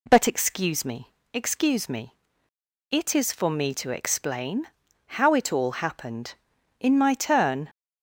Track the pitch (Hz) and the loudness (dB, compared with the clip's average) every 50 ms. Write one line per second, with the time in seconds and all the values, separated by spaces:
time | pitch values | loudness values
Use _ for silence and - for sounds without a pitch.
0 | _ - 247 233 - 240 233 - - - - - 190 175 156 - - 135 117 123 | _ 8 6 6 6 4 -2 -2 -4 -2 -2 0 -2 0 0 -2 -4 -4 -8 -8
1 | 131 _ _ _ _ _ - 247 226 - - _ 330 302 269 214 - - 135 113 | -12 _ _ _ _ _ -10 -6 -4 -4 -2 _ 2 2 2 0 -2 -4 -6 -8
2 | 117 120 _ _ _ _ _ _ _ _ _ _ _ _ _ _ _ _ - 302 | -8 -12 _ _ _ _ _ _ _ _ _ _ _ _ _ _ _ _ -2 -2
3 | - - - 302 262 - - - 185 165 156 151 143 151 139 - - - - - | -2 0 0 0 0 0 -2 -2 -2 -2 0 0 -2 -2 -4 -6 -6 -6 -6 -6
4 | - - - - - 147 131 123 127 135 180 262 320 - _ _ _ _ _ _ | -4 -4 -4 -2 -2 -6 -6 -4 -6 -4 -4 -4 -6 -6 _ _ _ _ _ _
5 | _ _ - - 254 302 311 269 - - 165 135 127 127 127 - - 160 - - | _ _ -4 2 2 4 4 2 0 0 -2 0 0 -2 -2 -4 -4 -6 -6 -8
6 | - 123 117 113 120 - - _ _ _ _ _ _ _ _ _ - 254 269 277 | -12 -10 -8 -8 -10 -12 -14 _ _ _ _ _ _ _ _ _ 2 2 4 4
7 | 269 277 269 - - - 302 269 180 139 131 135 151 - _ _ _ _ _ _ | 4 2 2 0 0 2 4 4 4 2 0 -4 -6 -10 _ _ _ _ _ _